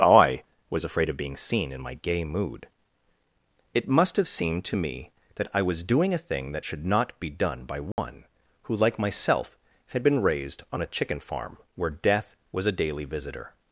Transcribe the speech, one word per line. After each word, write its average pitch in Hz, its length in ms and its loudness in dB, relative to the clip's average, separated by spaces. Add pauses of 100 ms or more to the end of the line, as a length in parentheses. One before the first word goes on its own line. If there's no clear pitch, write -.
I 87 420 8 (260)
was 82 140 -2
afraid 80 260 0
of 71 80 -6
being 69 200 -6
seen 90 340 -2
in 65 100 -10
my 64 120 -10
gay 85 300 -4
mood. 76 440 -4 (1040)
It 120 140 0
must 143 300 4
have 90 100 0
seemed 85 380 0
to - 120 -2
me 71 360 -4 (240)
that - 180 -4
I 101 80 2
was 87 220 0
doing 147 300 2
a 170 60 -2
thing 69 340 -6
that 76 120 -6
should 76 220 -8
not 104 340 2
be 82 100 -4
done 73 340 -2
by 69 160 -6
one 78 440 -8 (400)
who, 110 120 -2
like 110 220 4
myself, 104 580 0 (320)
had 123 160 -4
been 143 180 4
raised 73 500 0
on - 100 -4
a 85 40 -2
chicken - 340 -4
farm - 380 -8 (180)
where 82 140 -2
death 101 460 0 (160)
was 95 140 -2
a 104 60 4
daily 78 320 -2
visitor. 69 480 -8 (200)